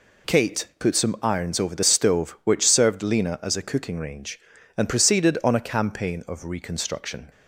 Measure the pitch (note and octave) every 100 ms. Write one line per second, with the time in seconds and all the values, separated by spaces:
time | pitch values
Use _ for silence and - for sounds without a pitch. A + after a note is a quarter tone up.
0 | _ _ - D#3+ A2 - - _ A#2 -
1 | A2+ G#2 A2+ F#2+ F2 F2+ F#2+ E2+ F#2+ -
2 | A2 F2 E2 - - G#2 - - A2+ F#2+
3 | G#2 A2+ F2+ E2+ F#2+ G2 - C3+ - E2+
4 | D#2 C#2+ C#2 - _ - _ - G#2+ A#2+
5 | - G3+ E3 D3+ B2 A#2 - A2+ G#2+ -
6 | F#2+ F2 - E2+ E2+ F2 - E2+ - -
7 | - B1+ A#1+ _